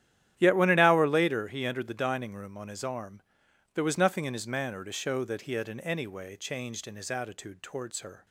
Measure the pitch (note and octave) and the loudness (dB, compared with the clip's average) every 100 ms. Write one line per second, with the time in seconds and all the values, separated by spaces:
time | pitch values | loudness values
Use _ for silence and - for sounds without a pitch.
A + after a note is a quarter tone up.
0 | _ _ _ _ F3 F#3+ F#3 E3+ E3+ E3 | _ _ _ _ 6 6 6 8 8 8
1 | D3 D#3 E3+ B2+ G#2 C3+ B2 B2+ A#2 A2 | 6 4 4 0 -4 -4 -4 -4 -6 -2
2 | C3 B2+ A#2+ G2+ G2+ G2+ G#2 G2+ C3 B2 | -2 -2 -6 -10 -12 -12 -12 -6 -6 -6
3 | G2+ G2+ _ _ _ _ _ - D#3 D#3 | -8 -14 _ _ _ _ _ 0 0 4
4 | F#3 F#3 C#3+ A#2+ A2 C3 C3 G2 F#2+ - | 2 2 -4 -6 -4 -4 -2 -6 -8 -6
5 | C#3+ C3 A#2 A2 - A#2+ A2+ A2 F3 E3 | -2 -2 -2 -4 -2 -4 -4 -6 -4 -4
6 | A2+ F#2+ F#2 G2+ - C3 B2 A2+ - G#2 | -4 -8 -12 -10 -8 -8 -8 -10 -10 -12
7 | F#2+ B2+ A#2 G2+ G#2+ F#2 - C3+ A#2+ - | -6 -6 -6 -10 -14 -14 -10 -8 -8 -8
8 | G2+ F#2+ _ | -10 -18 _